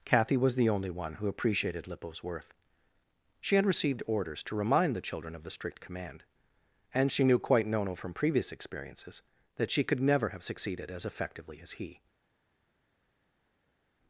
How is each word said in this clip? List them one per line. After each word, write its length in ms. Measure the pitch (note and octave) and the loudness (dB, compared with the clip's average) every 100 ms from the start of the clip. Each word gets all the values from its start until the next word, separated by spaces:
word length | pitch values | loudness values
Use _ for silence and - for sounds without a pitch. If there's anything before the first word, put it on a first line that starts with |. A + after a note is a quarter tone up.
Kathy 300 | - A#2+ A2+ | 6 4 6
was 200 | C3 C3 | 4 4
the 140 | B2 A2+ | 4 2
only 200 | G2+ F#2+ | 2 -2
one 260 | F2 D#2+ | -4 -6
who 120 | E2+ G#2 | -4 -4
appreciated 600 | - A#2 G2+ G2 E2+ E2+ | 0 0 2 0 -4 -8
Lippo's 360 | E2+ E2 - | -10 -10 -8
worth. 300 | F2 E2+ - - _ _ _ _ _ _ _ _ | -6 -8 -10 -20 _ _ _ _ _ _ _ _
She 160 | - | 2
had 100 | G3 | 4
received 380 | G3+ - D3+ B2 | 4 2 2 0
orders 380 | - G#2+ E2 D2+ | 0 0 -2 -6
to 120 | - | -4
remind 400 | G#2+ G#2+ C#3+ F3+ | -2 4 4 4
the 60 | G2+ | 0
children 340 | - E2 D#2+ | -4 -6 -8
of 80 | E2 | -10
the 60 | D#2+ | -10
strict 300 | - F2 - | -8 -8 -8
command, 440 | - F2+ F2 - - _ _ _ _ _ _ | -10 -8 -8 -14 -20 _ _ _ _ _ _
and 180 | C3 C3+ | 0 2
she 120 | - | 4
knew 160 | C3 B2 | 6 4
quite 280 | - A#2+ G#2+ | 6 4 4
nono 280 | G#2+ G2 | 0 -2
from 180 | F2+ F2+ | -4 -8
previous 380 | F2 D3+ C#3 - | -2 0 0 -2
experiences 720 | C#2+ - D#2 C2+ B1+ - - _ _ _ | -8 -10 -8 -10 -12 -12 -12 _ _ _
that 160 | - A#2 | -6 0
she 120 | - | 0
could 180 | C3+ C3 | 0 0
never 280 | C3+ C#3+ G#2 | 2 2 0
have 140 | F#2+ | -4
succeeded 480 | - - - F2+ - | -6 -4 -4 -4 -8
as 140 | F2+ | -6
effectively 540 | G2 - D#2+ - D#2 D2+ | -8 -6 -8 -8 -16 -14
as 120 | E2+ | -14
he. 280 | - F2+ - _ _ _ _ _ _ _ _ _ _ _ _ _ _ _ _ _ _ _ _ | -10 -10 -10 _ _ _ _ _ _ _ _ _ _ _ _ _ _ _ _ _ _ _ _